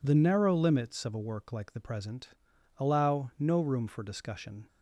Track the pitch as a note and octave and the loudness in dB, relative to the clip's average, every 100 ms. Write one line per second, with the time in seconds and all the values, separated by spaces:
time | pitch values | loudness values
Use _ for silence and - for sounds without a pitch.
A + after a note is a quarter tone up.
0 | C#3 D3+ D#3+ G3+ G3+ E3+ E3 C#3 A#2 - | 4 4 6 4 4 4 4 2 0 -8
1 | A#2 G#2+ G#2+ G#2+ - A2+ G2+ A#2 - A2 | -8 -6 -6 -8 -8 -10 -8 -12 -8 -8
2 | G2+ B2 - _ _ _ _ - C#3 D3 | -8 -10 -14 _ _ _ _ -4 0 2
3 | D3 C#3+ C3 - D3 E3+ D3+ B2+ A2 - | 2 0 -4 -2 2 2 2 -2 -2 -8
4 | G#2 G#2 - G#2 - G#2 G#2+ _ | -12 -10 -10 -10 -12 -14 -16 _